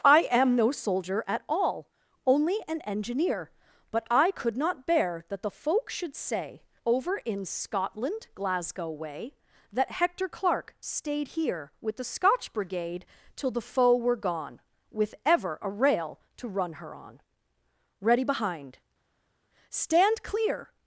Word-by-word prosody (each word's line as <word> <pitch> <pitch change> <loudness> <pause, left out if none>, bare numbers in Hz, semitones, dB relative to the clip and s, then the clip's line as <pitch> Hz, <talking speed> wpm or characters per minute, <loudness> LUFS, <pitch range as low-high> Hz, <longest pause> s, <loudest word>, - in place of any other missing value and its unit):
'I 295 +4 +9
am 250 +1 +6
no 230 0 +5
soldier 190 -4 -1
at - - -1
all, - - 0 0.4
Only 300 +10 +4
an 320 0 -3
engineer, 240 - -2 0.4
But 225 0 -1
I 290 +10 +6
could 235 - -3
not 295 -2 -1
bear 180 - +2
that 200 -1 -7
the 210 - -2
folk 355 - -1
should 340 -6 -5
say, - - -5 0.2
Over 260 +12 +2
in 200 - -4
Scotland 215 - -3
Glasgow 180 -3 -3
way 155 - -8 0.4
That - - +1
Hector 355 +1 0
Clark 370 0 -1
stayed 295 -1 -3
here 170 - -3
With 215 -1 -4
the 255 - -5
Scotch 385 - +2
Brigade 180 -4 -4 0.3
till 265 - -1
the 240 -1 -4
foe 250 -1 +6
were 245 0 +2
gone, 175 -7 -4 0.3
With 215 -1 -1
ever 205 - +4
a 200 - -4
rail 265 +8 +1 0.2
to 245 - -7
run 190 -5 -2
her - - -12
on. - - -17 0.8
Ready 240 +5 +4
behind! 180 - -2 0.9
Stand 390 +7 +4
clear! 435 +1 -2
240 Hz, 145 wpm, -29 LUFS, 195-305 Hz, 0.9 s, I